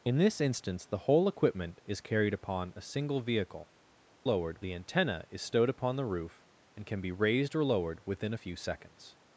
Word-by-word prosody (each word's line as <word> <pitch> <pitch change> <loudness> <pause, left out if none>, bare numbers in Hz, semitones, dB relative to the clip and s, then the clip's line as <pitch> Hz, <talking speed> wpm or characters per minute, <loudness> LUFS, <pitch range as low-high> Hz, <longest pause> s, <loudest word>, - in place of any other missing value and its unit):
In 125 +2 +2
this 205 +1 +5
instance 115 -9 -1
the 105 -2 -5
whole 160 +8 +7
equipment 90 - +1
is 105 -1 -5
carried 105 -2 +2
upon 95 -2 -4
a - - -13
single 140 -1 -2
vehicle, 115 -5 -2 0.5
lowered 80 -1 0
the 95 -2 -6
antenna 90 +1 0
is - - -10
stowed 115 +1 +3
upon 125 -1 0
the 135 0 -2
roof 85 -5 -6 0.3
and 105 - -12
can 105 -2 -5
be 95 -1 -4
raised 115 - +3
or 155 -1 +3
lowered 85 - +1
within 100 +3 -3
a 115 - -5
few 90 -3 -8
seconds. - - -9
105 Hz, 190 wpm, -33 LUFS, 90-130 Hz, 0.5 s, whole